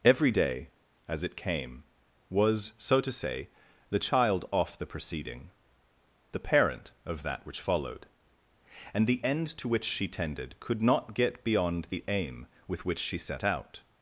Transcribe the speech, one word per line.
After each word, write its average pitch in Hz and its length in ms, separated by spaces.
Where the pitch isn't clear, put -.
Every 131 280
day, 69 400
as 80 140
it 87 120
came, 67 480
was, 107 480
so 135 240
to 131 100
say, 65 380
the 101 100
child 113 520
off 90 260
the 82 80
preceding, - 640
the - 80
parent 92 540
of 82 180
that 71 220
which - 140
followed; 73 460
and 107 140
the 123 160
end 151 240
to - 100
which 113 160
she - 220
tended 73 540
could 113 220
not 120 320
get - 280
beyond 87 480
the 92 160
aim 69 400
with 87 160
which 87 160
she - 180
set 73 240
out. 95 400